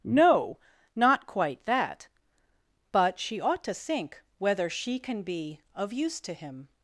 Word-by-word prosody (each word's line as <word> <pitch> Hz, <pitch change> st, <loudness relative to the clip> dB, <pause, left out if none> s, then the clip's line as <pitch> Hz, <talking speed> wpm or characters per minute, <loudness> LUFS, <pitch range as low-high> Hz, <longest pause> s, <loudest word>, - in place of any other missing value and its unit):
"No; 325 Hz, +5 st, +6 dB, 0.4 s
not 250 Hz, +4 st, +5 dB
quite -, -, -2 dB
that. -, -, 0 dB, 0.8 s
But 185 Hz, -2 st, +3 dB
she 220 Hz, 0 st, -4 dB
ought 335 Hz, -, 0 dB
to -, -, -3 dB
think 305 Hz, -, -6 dB, 0.2 s
whether 195 Hz, -2 st, +1 dB
she 245 Hz, +9 st, -3 dB
can 250 Hz, -4 st, -6 dB
be 160 Hz, -5 st, -7 dB
of 200 Hz, +3 st, -5 dB
use 320 Hz, +5 st, -3 dB
to 175 Hz, -, -8 dB
him." 140 Hz, -4 st, -14 dB
200 Hz, 150 wpm, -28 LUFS, 170-260 Hz, 0.8 s, No